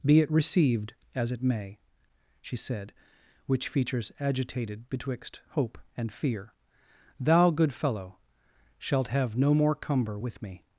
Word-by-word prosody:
Be 150 Hz, +2 st, +8 dB
it 155 Hz, -, -1 dB
received 140 Hz, -, +3 dB, 0.2 s
as 120 Hz, -1 st, -1 dB
it 125 Hz, 0 st, -5 dB
may," 105 Hz, -5 st, -1 dB, 0.6 s
she -, -, -7 dB
said, 110 Hz, -4 st, -4 dB, 0.5 s
which 130 Hz, -1 st, 0 dB
features 125 Hz, -4 st, -1 dB
agitated 125 Hz, -5 st, -3 dB
betwixt 130 Hz, -2 st, -6 dB
hope 135 Hz, -8 st, -2 dB, 0.2 s
and 115 Hz, -3 st, -4 dB
fear, 110 Hz, -6 st, -3 dB, 0.7 s
"thou, 170 Hz, +6 st, +7 dB
good 155 Hz, -3 st, +3 dB
fellow, 100 Hz, -9 st, -3 dB, 0.6 s
shalt 130 Hz, -3 st, 0 dB
have 125 Hz, -3 st, 0 dB
no 140 Hz, +3 st, +5 dB
more 150 Hz, 0 st, +4 dB
cumber 125 Hz, -8 st, -1 dB
with 115 Hz, +1 st, -7 dB
me. 95 Hz, -4 st, -11 dB
125 Hz, 140 wpm, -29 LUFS, 110-140 Hz, 0.7 s, Be